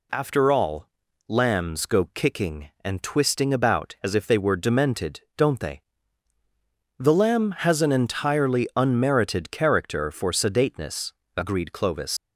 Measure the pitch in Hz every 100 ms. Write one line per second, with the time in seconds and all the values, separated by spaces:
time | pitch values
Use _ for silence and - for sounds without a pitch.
0 | _ 123 139 143 139 139 85 76 - _
1 | _ _ - 113 123 98 85 78 - 101
2 | 87 - 143 - 92 76 73 _ 98 98
3 | - 147 139 - 139 135 117 87 - -
4 | 101 101 - 110 98 95 117 120 143 117
5 | 82 - _ - 151 131 78 71 _ _
6 | _ _ _ _ _ _ _ _ _ _
7 | 135 165 220 233 214 180 175 156 156 131
8 | 120 - 147 147 139 123 117 123 131 120
9 | 131 135 101 95 78 - 156 104 - 76
10 | 76 - 95 - 107 98 127 - 73 -
11 | - _ _ - 87 95 82 - 98 76
12 | 69 - _